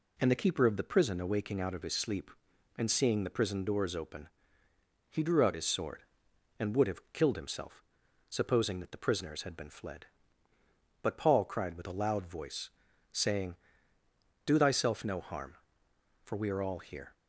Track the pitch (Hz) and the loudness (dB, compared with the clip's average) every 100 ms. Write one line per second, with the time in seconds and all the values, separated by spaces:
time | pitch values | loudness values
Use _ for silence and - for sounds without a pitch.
0 | _ _ 131 127 190 156 120 101 - 196 | _ _ 2 4 2 4 2 2 2 2
1 | 127 90 90 104 - 98 92 90 82 - | 2 0 0 -2 -2 -4 -2 -4 -6 -6
2 | - 98 - - _ _ _ - 113 - | -2 -4 -6 -20 _ _ _ -4 -2 2
3 | 127 107 92 - 104 101 95 104 95 85 | 2 2 0 0 0 0 0 0 0 -4
4 | 78 76 76 _ _ _ _ _ _ _ | -6 -12 -16 _ _ _ _ _ _ _
5 | _ - 151 165 107 80 - - 78 - | _ -4 2 6 6 4 -4 -2 -4 -8
6 | _ _ _ _ _ _ 110 120 101 87 | _ _ _ _ _ _ 0 4 2 0
7 | _ - 156 107 71 - 69 - _ _ | _ 2 2 2 -6 -10 -10 -14 _ _
8 | _ _ _ - 120 123 104 92 90 - | _ _ _ -4 2 2 2 -4 -8 -6
9 | - 101 85 78 92 80 76 - 85 71 | -2 -2 -4 -10 -10 -10 -14 -12 -12 -12
10 | - _ _ _ _ _ _ _ _ _ | -18 _ _ _ _ _ _ _ _ _
11 | 113 - 160 127 95 - 92 85 85 92 | -4 2 4 4 2 -4 -4 -6 -6 -2
12 | 104 107 87 85 71 - - _ _ _ | 0 -2 -4 -10 -10 -10 -12 _ _ _
13 | _ - 117 104 92 87 _ _ _ _ | _ -2 0 0 -4 -10 _ _ _ _
14 | _ _ _ _ - 147 143 131 120 107 | _ _ _ _ 2 4 6 4 0 0
15 | 110 92 - 78 69 - _ _ _ _ | -2 -4 -6 -8 -8 -14 _ _ _ _
16 | _ _ - 104 104 98 95 87 - 71 | _ _ -10 -4 -2 -2 -2 -4 -8 -14
17 | 64 _ | -14 _